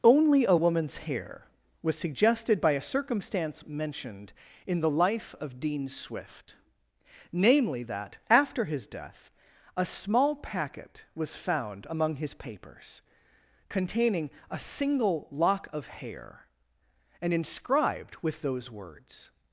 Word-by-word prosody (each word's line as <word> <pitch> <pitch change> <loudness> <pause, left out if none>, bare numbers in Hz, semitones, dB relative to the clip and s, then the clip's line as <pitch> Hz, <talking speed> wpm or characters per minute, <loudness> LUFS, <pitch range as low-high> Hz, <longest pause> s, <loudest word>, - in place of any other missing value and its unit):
"Only 280 +2 +8
a 185 - +7
Woman's 165 -3 +3
Hair" - - -7 0.4
was 160 -1 0
suggested 220 - +3
by 160 - +6
a 140 -1 0
circumstance 200 - -3
mentioned 145 -10 -7 0.3
in 180 -2 0
The 160 -1 +3
Life 180 +9 +1
of 130 -5 -8
Dean 145 -2 -3
Swift, 130 - -10 0.8
namely, 215 - +5
that, 105 -3 -7
after 245 +1 +6
his 145 - -4
death, - - -14 0.4
a 185 - +1
small 250 - +2
packet - - -7
was 160 -1 -4
found 110 - -3
among 160 -1 0
his 145 0 -5
papers, 105 -4 -14 0.7
containing 190 -4 0 0.2
a - - -6
single 255 - 0
lock 170 +7 +2
of 150 -2 -6
hair - - -13 0.7
and 175 0 0
inscribed 245 - 0
with 155 -1 -2
those 130 -4 -4
words. 95 -8 -14
165 Hz, 125 wpm, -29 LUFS, 145-220 Hz, 0.8 s, Only